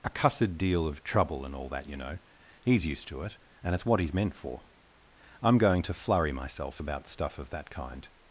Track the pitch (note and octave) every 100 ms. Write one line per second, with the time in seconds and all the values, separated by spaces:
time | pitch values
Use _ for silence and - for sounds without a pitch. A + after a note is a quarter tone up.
0 | - - C#3+ - A2 E2 F#2+ F2 D#2+ C#2+
1 | - G#2+ E2+ C#2 C2+ C2+ C2+ C2+ C#2 C#2
2 | C2 E2+ _ - - - B2+ B2 D#2 C2+
3 | - C2+ F#2+ - - - F2+ F2+ A2+ G#2+
4 | E2 F#2 G2+ - C#2 B1 - _ _ _
5 | _ _ - - A2+ A#2+ G#2 F2+ F2 F2+
6 | - F#2 D#2+ C2 C2 - C2+ - D2 C#2
7 | - - D2+ - D2 D#2+ D2 - B1+ C2
8 | - _ _